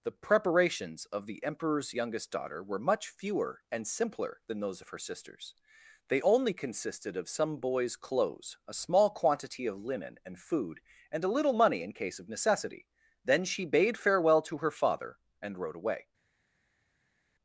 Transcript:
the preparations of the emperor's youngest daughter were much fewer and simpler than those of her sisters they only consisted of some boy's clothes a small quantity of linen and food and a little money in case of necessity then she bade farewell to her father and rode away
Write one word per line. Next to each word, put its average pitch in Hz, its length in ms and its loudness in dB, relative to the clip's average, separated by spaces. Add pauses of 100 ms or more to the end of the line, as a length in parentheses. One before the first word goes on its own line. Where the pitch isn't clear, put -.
the 117 80 -4
preparations 175 920 2
of 101 220 -6
the 107 160 -10
emperor's 151 500 -2
youngest 117 380 -2
daughter 73 320 -6
were 98 160 -4
much 180 280 0
fewer 165 540 -4 (100)
and 113 160 -4
simpler - 600 -4
than 110 120 -6
those 98 220 -4
of - 80 -20
her 90 80 -12
sisters - 560 -12 (540)
they 135 160 0
only 220 320 4
consisted 104 640 -6
of 87 100 -6
some 156 300 -2
boy's 127 400 0
clothes - 680 -2
a - 80 -12
small 196 360 4
quantity 143 560 0
of 101 180 -4
linen 98 400 -6
and 90 160 -14
food 98 400 -2 (320)
and 160 100 -4
a 185 100 0
little 285 200 2
money 190 320 4
in 101 80 -8
case 95 260 -6
of 92 120 -14
necessity - 580 0 (380)
then 147 180 4
she 180 220 -4
bade 180 320 4
farewell 160 460 6
to 156 140 -8
her 151 140 -2
father 73 480 -2 (220)
and 98 160 -8
rode 82 180 -6
away 95 320 -4 (1400)